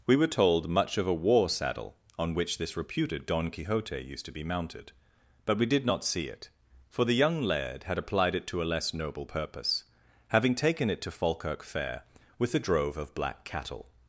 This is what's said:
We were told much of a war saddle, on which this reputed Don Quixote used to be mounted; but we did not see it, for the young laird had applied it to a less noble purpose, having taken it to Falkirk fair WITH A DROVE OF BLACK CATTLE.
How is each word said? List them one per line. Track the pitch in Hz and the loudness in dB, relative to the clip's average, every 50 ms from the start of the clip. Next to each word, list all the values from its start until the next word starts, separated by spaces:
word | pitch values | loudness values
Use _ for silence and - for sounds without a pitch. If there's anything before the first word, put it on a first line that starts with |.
| _ | _
We | - 131 | 6 6
were | 143 160 | 6 6
told | 160 - - 101 90 85 85 80 82 | 2 4 6 6 6 6 4 2 2
much | 85 95 98 - - | 2 2 2 2 0
of | 107 92 | 0 0
a | 92 90 | 0 0
war | 80 80 101 123 117 98 85 | 2 4 6 6 6 6 4
saddle, | - - 73 65 - 58 53 52 - _ _ - _ | 0 -2 -2 -4 -4 -4 -8 -10 -14 _ _ -16 _
on | - 82 82 82 | -4 -2 0 0
which | 82 85 - - | 0 0 0 -2
this | - 85 - - | -4 -4 -6 -4
reputed | 85 78 - - 165 160 143 80 69 - | -6 -8 -4 -4 -4 -2 -2 -4 -6 -2
Don | - 85 80 82 82 | -2 0 0 0 -2
Quixote | - - 78 92 107 113 107 - - 67 | -4 -6 -4 -2 -2 -2 -2 -4 -8 -8
used | 64 65 69 - - | -8 -8 -10 -10 -10
to | - | -10
be | 65 76 76 | -10 -8 -6
mounted; | 82 90 87 85 82 - - - - - - _ _ _ _ _ _ _ _ _ | -4 -2 -4 -4 -6 -8 -14 -16 -18 -20 -20 _ _ _ _ _ _ _ _ _
but | - 107 | 0 2
we | 104 117 | 2 2
did | 113 139 139 127 | 2 2 2 4
not | 120 95 - - | 2 0 0 0
see | - - 92 78 | -4 -2 -2 -4
it, | 64 - - - - _ _ _ _ - - - _ | -4 -8 -12 -16 -20 _ _ _ _ -20 -20 -20 _
for | - - 123 | -2 0 2
the | 113 120 | 2 4
young | 120 143 156 170 160 | 4 4 2 2 0
laird | 131 95 82 71 67 62 65 - - | 0 0 0 0 -2 -6 -8 -10 -6
had | 92 90 | -4 -4
applied | 90 85 - 104 98 92 87 87 | -4 -4 -2 0 2 2 2 2
it | 90 - | -2 -4
to | - - 87 | -4 -4 -2
a | 82 82 | -2 0
less | 82 78 - - - | -2 -2 -2 -4 -4
noble | 80 78 73 71 71 71 | -4 -6 -6 -6 -8 -10
purpose, | - - 80 76 - - 67 62 - - - - _ _ _ _ - _ _ _ | -6 -4 -6 -6 -4 -8 -6 -2 -2 -2 -2 -4 _ _ _ _ -20 _ _ _
having | _ - 110 113 127 123 | _ 2 4 4 4 2
taken | - - 160 165 - 139 104 | 2 2 0 2 2 0 0
it | 87 - | 0 -2
to | - 92 | -4 -10
Falkirk | - - 90 82 80 - - 80 73 - - | -4 0 0 0 0 0 -4 -6 -6 -6 -10
fair | - - 80 71 64 62 - - _ _ - - _ _ | -8 -6 -4 -4 -4 -6 -10 -12 _ _ -20 -20 _ _
WITH | _ 120 120 - | _ -2 0 0
A | 151 | -2
DROVE | 117 - 87 76 71 73 73 | 2 4 2 4 2 0 -2
OF | 76 73 - - | -4 -8 -6 -4
BLACK | - 71 67 - - _ | -4 -4 -4 -4 -8 _
CATTLE. | - - 73 - - 65 55 - - _ _ _ | -8 -8 -6 -6 -6 -10 -12 -12 -18 _ _ _